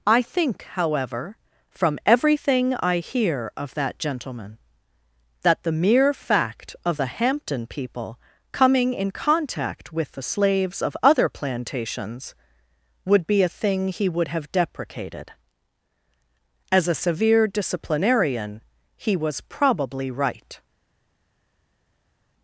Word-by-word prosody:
I 225 +4 +6
think, 295 - -2
however, 150 - -2 0.3
from 160 -5 0
everything 260 +1 +4
I 180 -6 +1
hear 170 - -2
of 145 - -8
that 145 -3 -3
gentleman, 125 -7 -6 0.9
that - - +4
the 165 - -1
mere 225 - +4
fact 285 - -1
of 175 -3 -1
the 140 -3 -1
Hampton 230 - -2
people 125 -3 -8 0.4
coming 255 -1 +4
in 195 -4 -3
contact 300 - -1
with 160 -3 -4
the 135 - -9
slaves 195 +4 0
of - - -2
other 280 +4 +7
plantations 120 -3 -6 0.7
would 195 -3 +4
be 205 -2 +4
a 180 - +2
thing 190 0 -1
he 190 +2 -1
would 170 -2 -1
have 165 -3 -5
deprecated. 175 -3 -4 1.4
As 185 -2 +5
a 170 - +2
severe 220 +8 +3
disciplinarian, 165 - 0 0.3
he 205 -4 -1
was 155 -3 -3
probably 135 - 0
right. 135 0 -4
175 Hz, 115 wpm, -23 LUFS, 140-225 Hz, 1.4 s, other